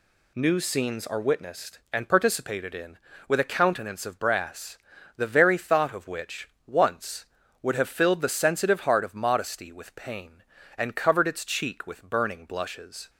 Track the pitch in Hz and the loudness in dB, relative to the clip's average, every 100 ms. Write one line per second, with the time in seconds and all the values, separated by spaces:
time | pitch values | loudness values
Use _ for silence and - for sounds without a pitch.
0 | _ _ _ - 147 180 - 143 123 113 | _ _ _ 0 2 2 0 0 -2 -4
1 | - 110 113 151 90 - - - _ 117 | -4 -2 0 0 -4 -12 -16 -18 _ -6
2 | 117 185 226 - - 101 90 87 85 82 | 2 4 4 0 -4 -6 -6 -10 -12 -16
3 | _ - - 135 135 - 180 180 107 98 | _ -20 0 2 2 4 2 2 -8 -8
4 | 107 90 113 107 85 - - - _ - | -10 -2 0 0 -2 -10 -16 -18 _ -20
5 | - - 117 127 175 180 - 156 151 104 | -20 -6 2 6 6 4 2 2 2 -6
6 | - 85 82 - - _ - 139 143 87 | -8 -8 -8 -14 -16 _ -2 2 2 2
7 | - - - _ _ _ 127 127 127 - | -14 -14 -16 _ _ _ -2 0 -2 2
8 | 170 180 139 - 156 165 190 196 - 113 | 2 2 0 2 0 2 0 0 4 2
9 | 101 101 120 123 98 - 85 87 82 - | 2 -2 0 0 -2 -10 -14 -14 -16 -14
10 | - 110 85 82 _ - - - 120 - | -12 -12 -12 -20 _ -20 -20 -6 -6 2
11 | 165 165 165 156 - - 135 - - 82 | 4 4 2 -2 -6 -4 -4 -8 -12 -12
12 | 92 113 113 85 82 90 87 - 87 - | -2 -2 0 -4 -8 -6 -6 -8 -14 -16
13 | - | -16